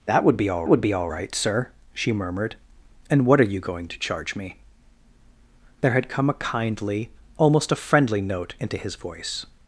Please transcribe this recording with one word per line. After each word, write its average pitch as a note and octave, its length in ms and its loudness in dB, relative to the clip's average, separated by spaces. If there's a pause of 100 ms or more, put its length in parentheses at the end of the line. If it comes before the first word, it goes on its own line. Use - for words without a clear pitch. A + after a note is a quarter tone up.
"That A2+ 180 2
would D3 140 4
be G2+ 120 0
all E2+ 180 -2
would - 140 4
be G#2 120 0
all F2 160 -2
right, E2 260 -8
sir," A2+ 360 -2 (240)
she - 180 -2
murmured. G2 440 -2 (540)
"And C#3 160 4
what C#3 140 8
are B2 40 8
you G2+ 160 0
going F2 280 -8
to - 100 -12
charge - 380 -6
me?" F#2+ 220 -12 (1200)
There C3 100 2
had C3 180 2
come C#3 200 0
a C#3+ 40 -2
kindly, A2 800 -4 (260)
almost D3+ 340 4
a C#3+ 40 2
friendly A2+ 460 2
note F#2 380 -6
into G#2+ 180 -6
his - 180 -8
voice. - 500 -10 (220)